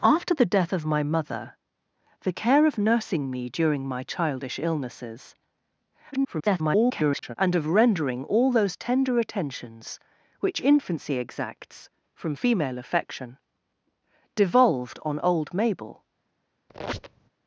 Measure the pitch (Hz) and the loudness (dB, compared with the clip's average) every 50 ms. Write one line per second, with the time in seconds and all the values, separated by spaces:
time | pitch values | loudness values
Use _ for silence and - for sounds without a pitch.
0 | - 226 285 339 - - 339 - 247 175 - 196 175 - 196 170 151 156 151 151 | 6 4 4 4 2 -2 2 2 2 4 4 0 2 2 -2 -2 0 0 0 0
1 | 147 147 160 165 151 - 123 110 113 117 - _ _ _ _ _ _ _ _ _ | 0 0 0 -2 -2 -4 -8 -8 -8 -12 -16 _ _ _ _ _ _ _ _ _
2 | _ _ _ _ - 180 180 - - 233 269 294 302 311 - 214 202 220 226 233 | _ _ _ _ -6 -4 -4 -2 0 2 4 4 4 4 2 2 2 2 2 2
3 | - - - 156 139 131 127 127 123 123 - - 165 156 147 139 135 135 131 123 | 0 -2 -2 -2 -2 -2 -4 -4 -6 -6 -2 0 2 2 2 0 -2 -4 -6 -6
4 | 131 - - - 170 156 135 127 135 127 - - 156 165 165 151 131 120 - - | -6 -8 -4 -2 -2 -2 -2 -4 -6 -8 -6 -4 -2 -2 -2 -2 -4 -6 -8 -10
5 | 127 117 113 - - - _ _ _ _ _ _ _ _ _ _ _ _ _ _ | -10 -10 -10 -12 -16 -20 _ _ _ _ _ _ _ _ _ _ _ _ _ _
6 | _ - - 269 269 - - 160 - 208 190 175 156 156 151 208 233 254 - - | _ -6 -2 -2 -2 -2 -2 -2 0 0 0 2 0 2 4 4 4 2 2 2
7 | 151 147 139 - - - 120 - 196 185 170 175 147 151 170 208 233 247 202 165 | 0 0 0 -2 -6 -12 -2 0 0 2 2 0 0 2 4 4 4 4 4 2
8 | 151 131 123 123 135 - - 226 254 262 240 233 208 190 - _ - - 254 262 | 0 -2 -2 -4 -4 0 2 2 2 4 2 2 0 0 -2 _ -4 -2 0 0
9 | 269 262 247 240 226 - - 214 160 139 127 - - 113 113 113 113 - - - | 0 2 0 0 -2 -2 -4 -4 -4 -4 -6 -10 -12 -14 -14 -16 -16 -16 -16 -16
10 | _ _ _ _ _ _ _ _ - 185 - - - 277 294 285 - - 170 147 | _ _ _ _ _ _ _ _ -4 -4 -4 0 4 4 4 4 4 0 -4 -4
11 | - - 139 127 123 131 - - 127 110 - _ - _ - - - - _ _ | -2 -2 -2 -2 -2 -6 -6 -6 -6 -6 -8 _ -20 _ -20 -20 -20 -20 _ _
12 | _ _ _ - - 160 147 - - 247 233 185 151 131 127 123 123 - - - | _ _ _ -6 -4 -4 -4 0 2 2 2 2 0 -2 -4 -8 -6 -2 -2 -2
13 | - - - - 131 120 131 _ _ _ _ _ _ _ _ _ _ _ _ _ | -2 -4 -12 -12 -10 -12 -12 _ _ _ _ _ _ _ _ _ _ _ _ _
14 | _ _ _ _ _ _ _ - 202 175 180 247 254 208 147 127 123 123 - - | _ _ _ _ _ _ _ 0 0 4 6 6 6 6 4 0 -4 -6 -10 -8
15 | - 156 147 151 - 180 175 165 151 - - 185 226 240 190 - 110 110 - _ | -6 -4 -4 0 0 2 2 2 -2 -2 -2 0 0 0 0 -4 -8 -14 -14 _
16 | _ _ _ _ _ _ _ _ _ _ _ _ _ _ _ - - - - - | _ _ _ _ _ _ _ _ _ _ _ _ _ _ _ -10 -8 -8 -8 -8
17 | - - _ _ _ _ _ _ _ | -10 -16 _ _ _ _ _ _ _